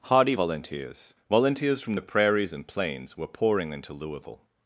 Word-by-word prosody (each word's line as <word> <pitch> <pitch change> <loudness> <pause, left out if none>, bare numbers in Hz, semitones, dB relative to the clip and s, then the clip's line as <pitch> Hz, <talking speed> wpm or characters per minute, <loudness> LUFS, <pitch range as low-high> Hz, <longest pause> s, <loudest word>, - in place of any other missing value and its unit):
Hardy 130 +1 +6
volunteers 80 - -3
volunteers 135 +4 +3
from 110 -5 -4
the 95 - -3
prairies 105 -2 +3
and 70 - -11
plains 65 -1 -5
were - - -7
pouring 100 -8 0
into 70 +1 -11
Louisville. 75 -1 -11
100 Hz, 155 wpm, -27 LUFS, -, -, Hardy